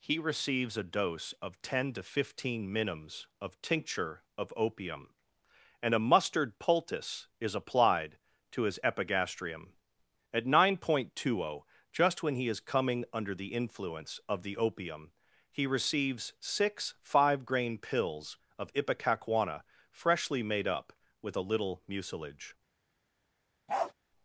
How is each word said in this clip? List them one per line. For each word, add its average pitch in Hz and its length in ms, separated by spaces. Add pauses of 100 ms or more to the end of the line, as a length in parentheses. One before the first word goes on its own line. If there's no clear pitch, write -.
he 151 140
receives 135 600
a 104 60
dose 90 480 (120)
of 95 180
ten 131 320
to 117 80
fifteen 117 720
minims 90 540 (120)
of 98 220
tincture 98 640 (120)
of 101 220
opium, 101 560 (680)
and 117 140
a 113 60
mustard 143 580
poultice - 680 (120)
is 107 140
applied 95 640 (340)
to 123 120
his 101 200
epigastrium. 90 920 (600)
At 117 140
nine 175 300
point 143 380
two 123 200
zero, 78 320 (260)
just 175 300
when 151 100
he 127 140
is 110 120
coming 127 540
under 101 220
the 98 180
influence 98 760
of 98 140
the 98 160
opium, 82 540 (400)
he 139 160
receives 135 720
six - 600
five 143 460
grain 120 320
pills 87 640 (180)
of 98 160
Ipecacuanha 113 880 (300)
freshly 165 500
made 104 260
up 80 260 (280)
with 101 140
a 98 60
little 98 460
mucilage. 82 680 (1700)